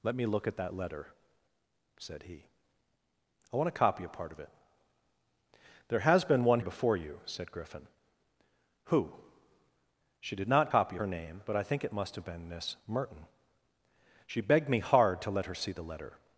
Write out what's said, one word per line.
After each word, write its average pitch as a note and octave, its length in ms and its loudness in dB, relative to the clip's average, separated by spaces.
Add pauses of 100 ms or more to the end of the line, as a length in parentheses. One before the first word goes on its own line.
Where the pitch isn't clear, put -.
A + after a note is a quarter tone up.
"Let A2 120 0
me B2 100 0
look G#2 220 2
at G#2 100 -2
that F#2 160 -4
letter?" E2+ 420 -6 (840)
said D#2 240 -12
he. F2 240 -16 (1040)
"I A#2 40 -2
want D#3 100 0
to - 120 -6
copy F#2+ 260 2
a E2 40 -12
part E2+ 220 -8
of - 80 -16
it." D2 100 -14 (1400)
"There A2+ 120 2
has E3+ 220 6
been B2+ 220 4
one A#2+ 160 6
before G#2+ 360 0
you," E2+ 280 -8
said - 280 -10
Griffin. E2 360 -12 (1000)
"Who?" A#2+ 280 2 (1040)
"She - 160 -8
did G2 120 -4
not D3 240 4
copy F#2+ 260 2
her G2+ 100 -2
name, E2+ 380 -8
but G#2 120 -2
I G2+ 60 0
think C#3+ 200 -2
it - 100 -4
must G2+ 220 -4
have F2+ 100 -10
been E2+ 240 -10
Miss E2+ 280 -8 (100)
Merton. A2 400 -6 (1000)
She - 140 -2
begged C#3 280 4
me A#2+ 100 4
hard G2+ 440 4
to G#2+ 80 -2
let G2 160 -2
her F#2 80 -8
see - 180 -6
the F2 100 -8
letter. D#2 360 -12 (200)